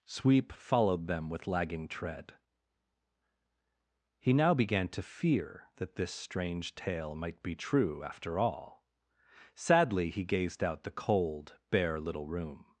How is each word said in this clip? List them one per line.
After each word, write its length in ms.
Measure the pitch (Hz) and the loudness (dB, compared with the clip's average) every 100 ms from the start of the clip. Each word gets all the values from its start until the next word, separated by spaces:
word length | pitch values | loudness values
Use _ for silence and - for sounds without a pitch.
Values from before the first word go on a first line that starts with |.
Sweep 460 | - - 131 135 131 | -14 2 6 6 4
followed 560 | - - 123 104 90 82 | -14 0 4 4 2 0
them 220 | 85 78 | -4 -4
with 180 | 82 - | -6 -2
lagging 400 | 90 82 82 78 | -2 -2 -6 -8
tread. 460 | - 85 78 - - _ _ _ _ _ _ _ _ _ _ _ _ _ _ _ _ _ _ | -8 -8 -8 -14 -20 _ _ _ _ _ _ _ _ _ _ _ _ _ _ _ _ _ _
He 140 | 131 | 2
now 200 | 135 160 | 4 4
began 340 | 151 104 101 92 | 4 2 2 0
to 120 | - | -4
fear 680 | - - 170 123 78 - - - | -8 -2 2 2 0 -12 -20 -10
that 180 | 92 | -8
this 160 | - 90 | -4 -6
strange 640 | - - 95 87 87 85 | -6 -6 -4 -4 -4 -8
tale 400 | - - 85 78 | -8 -6 -6 -6
might 260 | 76 85 - | -6 -8 -8
be 140 | 87 | -10
true 480 | 80 - 139 95 69 | -8 0 0 2 -4
after 340 | 71 - 85 85 | -10 -10 -6 0
all. 460 | 113 76 71 - _ _ _ _ _ - - | 0 -2 -12 -20 _ _ _ _ _ -20 -20
Sadly 540 | - - 170 156 98 85 | -12 4 6 6 2 0
he 140 | 101 | -2
gazed 400 | 90 95 90 - | -2 0 0 -2
out 200 | 90 78 | -4 -2
the 80 | - | -8
cold, 680 | - - 101 85 76 76 - _ | -6 2 2 2 -4 -12 -20 _
bare 280 | 101 85 80 | 2 2 0
little 280 | 78 78 73 | -4 -6 -6
room. 380 | 85 80 69 - _ | -6 -6 -10 -20 _